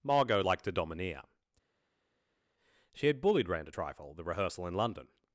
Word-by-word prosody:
Margot 140 -8 +4
liked 95 -1 +2
to - - -2
domineer. 80 -3 -4 1.7
She 145 - 0
had 150 -3 +3
bullied 205 +1 +4
Rand 80 -2 -2
a - - -15
trifle 75 -1 -8
the 85 0 -13
rehearsal 90 0 -2
in 90 - -6
London. 105 +1 -1
95 Hz, 155 wpm, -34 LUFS, 80-120 Hz, 1.7 s, Margot